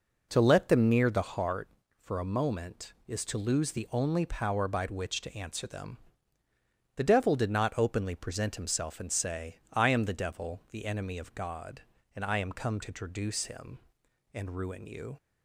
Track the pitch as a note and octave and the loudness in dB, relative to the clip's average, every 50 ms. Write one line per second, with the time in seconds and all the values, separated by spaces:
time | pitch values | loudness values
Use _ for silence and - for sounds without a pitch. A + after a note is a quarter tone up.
0 | _ _ _ _ _ _ - B2+ A#2 A#2+ C#3+ F3+ - - E3+ B2+ A2+ A2+ A#2 A#2+ | _ _ _ _ _ _ 4 6 8 8 8 6 6 6 6 6 8 6 6 6
1 | B2 B2 G#2 A2 F2+ - - - F#2 F2 F#2 G2 - _ _ _ _ _ _ _ | 6 4 4 2 -2 -2 -4 -2 -2 -2 -2 -4 -6 _ _ _ _ _ _ _
2 | _ - G#2 F2+ F2+ F#2 G2 A#2+ D3+ D3 G#2+ E2+ E2+ F2+ - _ - - - _ | _ -4 -4 -2 -2 0 0 0 0 0 -2 -4 -6 -10 -12 _ -18 -18 -18 _
3 | _ - A2 G#2+ - - - A2 G2+ A#2 B2+ C#3+ D#3 C#3+ - B2 G#2+ - - B2 | _ -8 -6 -6 -4 -4 -4 -2 0 2 2 2 0 0 -4 -6 -6 -2 -2 0
4 | C3 D3 D#3+ E3+ E3+ - - - A#2 G#2 G2+ G2+ G2 F#2+ G2 F#2 F#2 F#2+ G2 F#2+ | 0 2 2 0 0 -2 -2 -2 0 0 0 0 0 0 0 -2 -2 -2 -4 -6
5 | F#2 - - - - - - G#2+ F#2+ F2+ - - - - - F#2+ G2 G#2 B2 - | -4 -4 -6 -8 -8 -8 -10 -10 -10 -8 -8 -8 -10 -8 -10 -10 -10 -12 -12 -14
6 | - - _ _ _ _ _ _ _ _ _ _ _ _ _ _ _ _ _ - | -18 -20 _ _ _ _ _ _ _ _ _ _ _ _ _ _ _ _ _ -2
7 | C#3 D3 G#3+ C4 B3+ G3+ D#3 B2 A#2 G2+ G#2 G#2+ A2 A2 - - A#2 A#2 - A2 | 4 6 6 6 6 4 4 4 2 2 4 2 2 2 4 2 2 2 2 -2
8 | G2 F#2 F2 - - F#2+ F#2 G#2 G#2+ G#2 - - F#2 F2 - - E2+ D#2+ - - | -2 -2 -6 -6 -8 -6 -2 -2 -2 -2 -2 -6 -6 -4 -4 -4 -4 -6 -8 -10
9 | - E2+ - - - F2+ E2+ E2 E2 E2 - _ _ _ - A2+ A2+ B2+ C3 A#2+ | -8 -4 -2 -2 -2 -2 -4 -6 -8 -10 -14 _ _ _ 2 4 4 4 4 4
10 | A2 G2 F#2 - F#2 E2+ E2 - F2 E2 E2+ F#2 _ _ - G#2+ G2+ G#2+ G#2 G#2 | 2 0 -2 -2 -4 -4 -4 -6 -8 -8 -8 -10 _ _ -12 -8 -6 -4 -4 -4
11 | G2 F#2+ F2+ F2 D#2+ - _ - F#2+ F2 E2 D#2+ F2 - - - - _ _ _ | -4 -4 -6 -8 -8 -10 _ -8 -6 -6 -6 -8 -10 -14 -16 -18 -20 _ _ _
12 | _ _ _ G2+ G2+ G2 G#2 G#2 F#2+ F#2 - - - A#2+ G#2+ G2+ - - - - | _ _ _ -8 -4 -2 0 0 -2 -4 -6 -4 -2 -2 -2 -2 -4 -8 -8 -8
13 | - F2 F2+ G2 G2+ G#2+ A2 - - - - - - - C3 - _ _ _ _ | -10 -8 -4 -4 -4 -4 -4 -4 -6 -6 -10 -14 -14 -14 -16 -16 _ _ _ _
14 | _ _ _ _ _ _ - G#2 G2+ F#2 F2 F#2 F#2+ F#2 F#2 F#2+ F2+ - - - | _ _ _ _ _ _ -10 -8 -8 -6 -6 -6 -6 -6 -6 -10 -12 -12 -12 -10
15 | - A#2 C#3 - _ _ _ _ | -10 -10 -12 -14 _ _ _ _